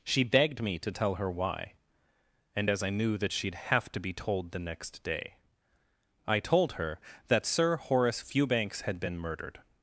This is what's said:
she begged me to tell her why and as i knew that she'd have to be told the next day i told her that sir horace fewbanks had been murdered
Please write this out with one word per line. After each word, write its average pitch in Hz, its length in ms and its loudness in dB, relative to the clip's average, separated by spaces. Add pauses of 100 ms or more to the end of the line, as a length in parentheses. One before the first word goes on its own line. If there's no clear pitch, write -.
she - 200 2
begged 131 380 4
me 101 180 -2
to - 120 -4
tell 98 240 0
her 95 140 -2
why 90 440 -4 (800)
and 104 160 2
as 101 140 0
i 95 60 -2
knew 107 280 0
that 98 160 0
she'd - 360 -6
have 123 220 2
to - 80 -6
be 92 140 -6
told 92 400 -4
the 92 60 -4
next - 440 -8
day - 320 -4 (880)
i 107 140 2
told 170 340 4
her 80 260 -4 (280)
that 113 180 4
sir 165 300 2
horace 127 460 2
fewbanks 123 600 0
had 90 180 -2
been 87 180 -4
murdered 80 400 -6 (240)